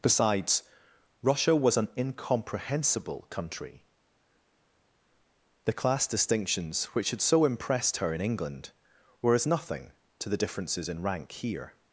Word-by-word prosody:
Besides, 100 -5 +4 0.6
Russia 135 +5 +4
was 130 -5 +4
an 110 -1 +1
incomprehensible 130 +3 -1
country. 85 -1 -9 1.8
The - - +1
class 130 +1 +2
distinctions 95 -6 +1
which - - -1
had - - -5
so 160 -1 +6
impressed 125 -2 +1
her 80 - -1
in 80 - -5
England 85 - -4 0.5
were 120 0 +4
as 120 +4 +2
nothing 170 +1 -3 0.3
to - - -6
the - - 0
differences 85 -2 -3
in 85 -1 -7
rank 95 -7 -4
here. - - -7
115 Hz, 125 wpm, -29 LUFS, 90-135 Hz, 1.8 s, so